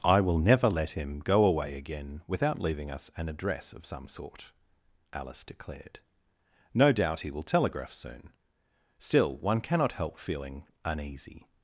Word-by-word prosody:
"I 90 +2 +8
will 90 -4 +3
never 125 +8 +7
let 80 -5 -1
him 75 -1 -6
go 100 +7 +5
away 75 -7 +2
again 70 +2 -9
without 145 +12 0
leaving 75 -3 -3
us 70 - -6
an 80 0 -4
address 75 -1 -4
of - - -17
some - - -9
sort," - - -11 0.6
Alice - - -8
declared. - - -14 0.7
"No 140 +5 +8
doubt 85 - +1
he 75 - -6
will 75 +2 -7
telegraph 80 - +1
soon. - - -8 0.7
Still, 65 - +3
one 100 +9 +1
cannot 150 0 +2
help - - -6
feeling 70 0 -7 0.2
uneasy." 70 -4 -6
80 Hz, 155 wpm, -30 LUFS, 75-100 Hz, 0.7 s, I